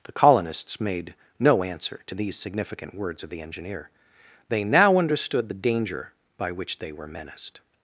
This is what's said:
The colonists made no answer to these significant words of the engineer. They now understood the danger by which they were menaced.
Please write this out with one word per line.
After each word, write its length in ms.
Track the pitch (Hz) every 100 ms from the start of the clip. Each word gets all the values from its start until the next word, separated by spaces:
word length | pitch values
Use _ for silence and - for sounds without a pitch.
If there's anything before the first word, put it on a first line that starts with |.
The 80 | -
colonists 680 | - 147 120 85 80 - -
made 320 | 104 90 85 - _ _
no 260 | 139 110
answer 380 | 92 85 - - -
to 80 |
these 260 | 95 104 -
significant 560 | 98 101 101 - - 95
words 260 | 95 78
of 100 | 80
the 120 | 85
engineer. 480 | 80 76 87 92 - _ _ _ - _ _
They 140 | 110
now 340 | 104 147 202 185
understood 520 | 165 147 - 131 110
the 60 |
danger 600 | 98 117 117 107 76 - _ _ _
by 140 | 90
which 280 | 90 87 -
they 120 | 85
were 160 | 76 76
menaced. 540 | 80 76 - - - _ _